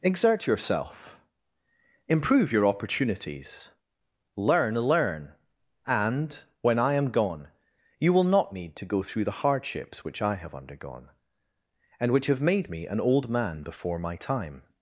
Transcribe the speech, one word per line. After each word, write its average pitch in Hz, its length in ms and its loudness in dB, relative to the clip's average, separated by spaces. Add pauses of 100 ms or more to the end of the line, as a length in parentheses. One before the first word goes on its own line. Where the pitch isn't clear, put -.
Exert 190 440 4
yourself, - 720 0 (880)
improve 160 440 2
your 104 140 4
opportunities, 101 1040 -2 (640)
learn, 117 380 2
learn, 117 600 0 (520)
and, 127 580 0 (180)
when 117 180 2
I 135 160 2
am 143 160 0
gone, 90 380 -2 (500)
you 165 120 4
will 185 120 6
not 180 320 2
need 87 240 -8
to - 80 -10
go 95 180 0
through 104 220 -4
the - 180 -4
hardships - 640 -4
which 78 160 -6
I 104 140 0
have 85 200 -12
undergone, 67 540 -14 (920)
and 120 140 2
which 135 140 2
have 135 140 0
made 175 280 0
me 82 180 -8
an 107 140 -2
old 127 280 2
man 104 320 -2
before 85 380 -6
my 85 160 -4
time.'" 85 480 -6 (200)